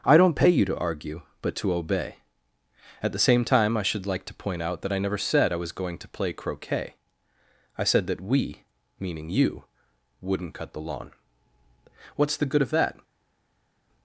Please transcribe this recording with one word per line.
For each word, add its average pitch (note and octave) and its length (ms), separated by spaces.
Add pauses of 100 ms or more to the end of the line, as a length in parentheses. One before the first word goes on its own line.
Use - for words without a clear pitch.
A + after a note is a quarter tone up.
"I C#3 140
don't F3+ 180
pay F3 140
you C#3+ 160
to - 120
argue, D#2+ 440 (200)
but - 160
to F#2+ 160
obey. E2+ 440 (840)
At G#2+ 80
the G2 80
same A#2+ 260
time A2+ 300
I G#2+ 80
should G2 220
like F#2+ 200
to - 80
point F2+ 280
out E2+ 200
that F#2+ 100
I G2 80
never G2+ 180
said A#2+ 340
I F2 60
was E2+ 140
going F2+ 280
to - 80
play F#2 260
croquet. - 640 (800)
I - 60
said G2+ 240
that A#2 140
we, A2+ 420 (360)
meaning D#2+ 300
you, A2+ 360 (560)
wouldn't F2 320
cut E2 200
the D#2 80
lawn." C#2 300 (1040)
"What's D3 220
the - 80
good D3 160
of - 100
that?" D#3 260 (1080)